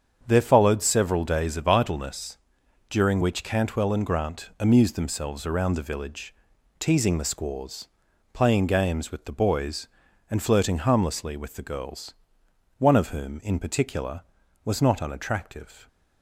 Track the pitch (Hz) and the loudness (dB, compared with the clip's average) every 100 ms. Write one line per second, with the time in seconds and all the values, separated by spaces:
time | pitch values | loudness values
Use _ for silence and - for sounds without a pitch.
0 | _ _ - 117 - 120 104 107 - 113 | _ _ 2 4 8 6 6 4 2 0
1 | 92 90 82 80 82 78 78 104 117 76 | 2 0 0 0 0 -2 2 2 2 -4
2 | 67 - - - _ _ _ _ _ 107 | -8 -12 -16 -18 _ _ _ _ _ 2
3 | 98 98 90 - - 113 110 - 101 104 | 2 4 0 -2 -4 -2 -2 -2 -2 -2
4 | 98 82 78 85 - _ 107 120 107 - | -2 -2 -4 -10 -18 _ 4 6 6 0
5 | 80 - 73 71 80 85 92 85 71 71 | -4 -4 -6 -6 -4 0 0 -2 -4 -8
6 | 69 - - _ _ _ _ _ - 160 | -8 -12 -18 _ _ _ _ _ 0 2
7 | 113 82 73 - 76 67 67 - - _ | 2 0 -2 -6 -8 -8 -10 -16 -20 _
8 | _ _ _ - 123 107 90 95 92 80 | _ _ _ 0 2 4 2 2 2 -2
9 | - - - 73 107 76 71 - - _ | -4 -10 -12 -2 0 0 -2 -8 -14 _
10 | _ _ _ 107 - 107 95 85 123 120 | _ _ _ -4 2 2 2 0 2 2
11 | 85 - 80 71 73 - 73 69 65 - | 0 -4 -8 -10 -12 -14 -10 -8 -8 -14
12 | - _ _ _ _ _ _ _ 131 131 | -18 _ _ _ _ _ _ _ 4 4
13 | 82 78 69 73 107 90 82 - 131 78 | 2 -6 -8 -10 -4 -4 -2 -4 -2 -4
14 | 64 82 _ _ _ _ - 104 135 - | -6 -10 _ _ _ _ -6 0 2 2
15 | 73 69 - 107 - - 73 - - _ | -4 -8 -6 -6 -6 -18 -18 -20 -20 _
16 | _ _ | _ _